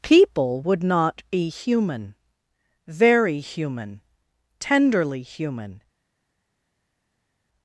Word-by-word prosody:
"People 135 - +4
would 185 +5 -1
not 170 -3 0
be 175 -3 -2
human." 160 - -3 0.7
"Very 215 -2 +3
human 120 -9 -9 0.6
tenderly 205 - +1
human. 125 - -10
160 Hz, 70 wpm, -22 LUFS, 125-205 Hz, 0.7 s, People